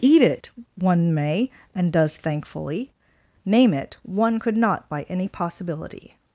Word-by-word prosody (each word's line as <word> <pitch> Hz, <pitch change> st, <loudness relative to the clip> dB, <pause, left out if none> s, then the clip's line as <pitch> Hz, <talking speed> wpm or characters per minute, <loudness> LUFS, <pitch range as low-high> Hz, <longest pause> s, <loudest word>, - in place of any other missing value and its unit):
Eat 295 Hz, +6 st, +8 dB
it, -, -, +2 dB, 0.3 s
one 175 Hz, -3 st, +3 dB
may 155 Hz, -, 0 dB, 0.2 s
and 180 Hz, -2 st, +1 dB
does 155 Hz, -2 st, +2 dB
thankfully; 160 Hz, -, -5 dB, 0.5 s
name 225 Hz, +3 st, +6 dB
it, 135 Hz, -, -6 dB
one 225 Hz, +1 st, +1 dB
could 225 Hz, -1 st, -1 dB
not 225 Hz, -4 st, +1 dB
by 150 Hz, -2 st, -5 dB
any 185 Hz, +1 st, -3 dB
possibility. 170 Hz, -3 st, -8 dB
185 Hz, 140 wpm, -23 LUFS, 160-225 Hz, 0.5 s, Eat